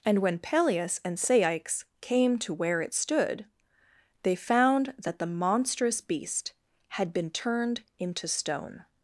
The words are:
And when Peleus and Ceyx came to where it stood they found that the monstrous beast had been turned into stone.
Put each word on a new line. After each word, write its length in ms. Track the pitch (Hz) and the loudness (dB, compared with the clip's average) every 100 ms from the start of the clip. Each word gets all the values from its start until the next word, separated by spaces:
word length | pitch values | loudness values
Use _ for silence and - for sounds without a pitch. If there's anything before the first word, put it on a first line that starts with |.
And 160 | - 202 | 4 4
when 200 | 190 170 | 2 0
Peleus 600 | - 311 339 175 175 - | 0 2 4 2 -2 -4
and 120 | 185 175 | -4 -4
Ceyx 680 | - 254 170 165 - - - _ | 4 4 4 0 -4 -6 -6 _
came 380 | - 247 254 240 | 0 4 4 2
to 140 | 220 | -2
where 280 | 160 170 170 | -2 0 0
it 140 | - | -2
stood 520 | - - 302 185 - 208 _ _ _ _ _ _ _ | -4 0 0 0 -4 -10 _ _ _ _ _ _ _
they 140 | 190 180 | -2 -2
found 580 | - 240 254 269 269 - | 2 4 4 4 0 -4
that 200 | - - | -8 -4
the 80 | 170 | -4
monstrous 760 | 170 180 226 254 - 240 233 | 0 2 2 0 0 -2 -2
beast 500 | - 160 - - - _ _ _ _ | -4 -6 -4 -8 -8 _ _ _ _
had 260 | - 185 | -4 -2
been 160 | 180 165 | -2 -4
turned 540 | - 240 233 233 233 _ _ | -4 -2 -2 -2 -4 _ _
into 300 | 180 175 165 | -6 -4 -6
stone. 560 | - - 147 160 131 - _ | -4 -4 -6 -6 -16 -20 _